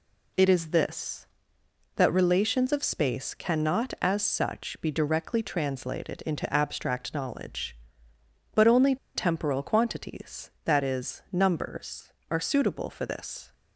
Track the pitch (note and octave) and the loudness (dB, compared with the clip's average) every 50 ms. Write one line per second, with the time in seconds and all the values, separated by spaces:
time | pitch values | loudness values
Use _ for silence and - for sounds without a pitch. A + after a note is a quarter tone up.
0 | _ _ _ _ _ _ _ - F#3+ F#3+ F#3 E3+ E3 D#3 E3 E3 - - - - | _ _ _ _ _ _ _ 4 6 6 6 4 2 2 2 2 2 2 -4 -10
1 | - - - - - _ _ _ _ _ _ _ _ _ _ _ _ _ _ - | -10 -10 -12 -14 -18 _ _ _ _ _ _ _ _ _ _ _ _ _ _ 2
2 | F#3 - - F#3 F#3 F3 F3+ F#3 G#3+ - - B3+ B3+ C4 D4 C#4+ - - - - | 4 4 6 4 4 4 4 2 2 0 0 0 0 0 0 -2 -2 -4 -2 0
3 | D#3 C3 A#2+ - - - - _ - - E3 D#3 D#3 D#3 E3+ G#3 B3+ C4 - _ | 0 0 0 -4 -6 -10 -12 _ -4 -2 0 0 2 2 2 0 -2 -4 -4 _
4 | - F3+ G3 G#3 - - - - C#3 - - - - - - - - D#3 C#3+ - | -2 -2 0 -2 -2 -4 -2 -2 -2 -2 -4 -8 -10 -12 -10 -4 -4 -2 0 0
5 | D3+ C#3+ D#3 E3 - - - A3+ A3+ - - E3+ D3+ C#3+ C#3 B2+ - B2+ A#2+ A2 | 0 2 0 -2 -2 0 -2 -2 -2 0 -2 -2 -2 -2 -2 -4 -4 -6 -6 -6
6 | - - - - - D#3+ D3+ C#3 - - - D3 D3 D3 - - - C#3+ B2+ B2 | -6 -8 -10 -6 -4 -4 -2 -2 -2 -2 0 0 0 0 -4 -6 -2 -2 -4 -2
7 | - - - D3 C3+ B2+ - - - - - - - - - - - - _ _ | -6 -6 -6 -6 -6 -6 -8 -8 -10 -10 -8 -10 -10 -10 -12 -18 -20 -20 _ _
8 | - - _ _ _ _ _ _ _ _ _ A3 G#3+ A3+ A#3 B3+ C4 C#4 C4+ - | -20 -20 _ _ _ _ _ _ _ _ _ 6 6 8 8 6 6 4 2 0
9 | _ _ _ - - F3+ E3 D#3+ - D3 C3+ C3+ C#3 - - G#3+ A#3+ A3+ - - | _ _ _ -2 0 0 0 0 0 0 0 0 0 2 2 2 2 2 -4 -8
10 | - - - - - - - - - - _ _ _ - D3+ C#3+ C#3 C3+ C3 B2+ | -8 -10 -12 -12 -14 -14 -14 -16 -16 -16 _ _ _ 2 2 2 2 0 -2 -2
11 | B2+ - - - _ _ - F3 F#3+ F#3+ F3+ - - - - - - - - - | -4 -6 -12 -14 _ _ 0 2 2 2 2 0 -2 -6 -6 -10 -10 -10 -14 -14
12 | - _ _ _ _ _ D#3+ E3 - - - C#4 C4+ G3+ - - D#2 D2+ - - | -16 _ _ _ _ _ -4 -2 -2 0 2 2 2 2 0 -2 -6 -6 -4 -6
13 | - - - - - - - - - - _ _ _ _ _ | -4 -4 -4 -8 -8 -12 -12 -14 -16 -20 _ _ _ _ _